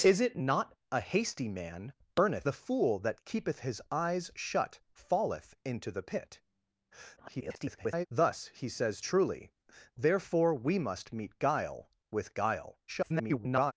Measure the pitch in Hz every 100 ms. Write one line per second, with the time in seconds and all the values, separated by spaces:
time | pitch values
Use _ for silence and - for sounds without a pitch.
0 | 190 190 240 - 131 151 226 - _ 127
1 | - 196 233 - 113 92 85 85 113 -
2 | _ - 202 110 139 - - 262 151 98
3 | 107 - - 220 - 151 131 110 - 147
4 | 170 180 170 - - 185 - - _ _
5 | - 185 185 78 - - 135 117 110 95
6 | - 208 - - _ _ _ _ _ -
7 | - - - 135 - - 143 - 110 170
8 | 180 120 160 - - - 120 - 117 101
9 | - 185 156 73 - _ _ - - -
10 | 143 190 - 170 165 147 123 190 120 92
11 | - 113 104 - 135 147 85 64 - _
12 | _ 107 - - 107 92 - - - -
13 | 180 165 214 131 110 127 139